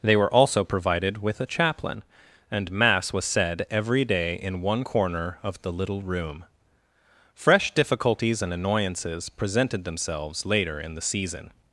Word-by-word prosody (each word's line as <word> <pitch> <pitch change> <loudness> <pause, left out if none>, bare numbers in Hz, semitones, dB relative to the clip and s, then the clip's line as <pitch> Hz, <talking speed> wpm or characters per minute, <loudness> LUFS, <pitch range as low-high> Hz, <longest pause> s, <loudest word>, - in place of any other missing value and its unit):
They 110 -1 +6
were 100 -1 +3
also 125 -4 +6
provided 95 +2 -1
with 105 +1 -3
a - - -2
chaplain 160 +5 -1 0.5
and 100 -4 -2
Mass 95 -1 +4
was 95 -2 -2
said 85 -5 0
every 115 +5 +1
day 85 -8 0
in 95 0 -6
one 105 +7 -1
corner 90 -8 -2
of 95 -4 -7
the 90 - -6
little 95 +2 -4
room. 85 -3 -6 0.9
Fresh - - +5
difficulties 115 -1 +2
and 90 -3 -3
annoyances 90 -3 -2
presented 110 -1 -1
themselves 80 -1 -5
later 90 -8 +1
in 80 +1 -10
the 80 - -11
season. 95 -4 -3
95 Hz, 155 wpm, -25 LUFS, 85-105 Hz, 0.9 s, They